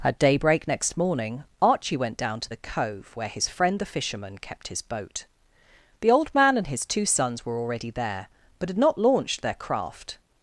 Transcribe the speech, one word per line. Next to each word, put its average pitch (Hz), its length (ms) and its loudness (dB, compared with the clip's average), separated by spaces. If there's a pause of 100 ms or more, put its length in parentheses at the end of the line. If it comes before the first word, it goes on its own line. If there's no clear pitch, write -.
At 135 140 0
daybreak 151 500 4
next - 300 -2
morning 139 460 -2 (180)
Archie 214 360 2
went 117 200 -2
down 113 220 -4
to - 100 -10
the 113 100 -12
cove 107 580 -6
where 113 120 -6
his - 220 -4
friend 196 300 0
the 202 60 -4
fisherman 101 540 -8
kept - 300 -14
his 90 120 -8
boat. - 440 -10 (760)
The 220 100 6
old 294 220 4
man 277 240 6
and 185 120 -2
his 135 160 -4
two 208 200 -2
sons 123 400 0
were 117 140 -4
already 117 320 -4
there, 104 380 -4 (320)
but 180 80 -4
had 185 80 -4
not 294 200 4
launched 226 440 2
their 110 140 -4
craft. - 640 -6 (260)